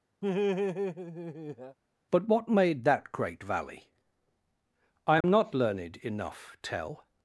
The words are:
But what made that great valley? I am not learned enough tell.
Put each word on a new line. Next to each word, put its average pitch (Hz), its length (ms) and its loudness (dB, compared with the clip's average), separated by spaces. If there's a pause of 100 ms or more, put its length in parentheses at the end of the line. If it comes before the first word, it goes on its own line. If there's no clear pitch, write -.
(2000)
But 185 180 4
what 220 200 2
made 180 380 4
that 135 260 2
great 92 320 -4
valley? 85 480 -6 (1160)
I 160 120 6
am 175 140 4
not 208 240 4
learned 101 440 -2
enough 104 640 -8
tell. 92 440 -8 (180)